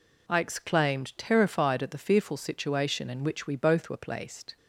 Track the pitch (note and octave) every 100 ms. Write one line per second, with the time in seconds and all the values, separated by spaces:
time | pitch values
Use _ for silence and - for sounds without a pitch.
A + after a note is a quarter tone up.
0 | _ _ - F3 E3+ - - E3+ D3 C3+
1 | C3 - - A3+ G3 - D3 B2+ C#3 C#3+
2 | - G3+ - D3 - C#3 D3 C#3+ C#3 -
3 | C3+ B2+ D3 - - C#3+ D#3 E3 - -
4 | - A#2 - - - -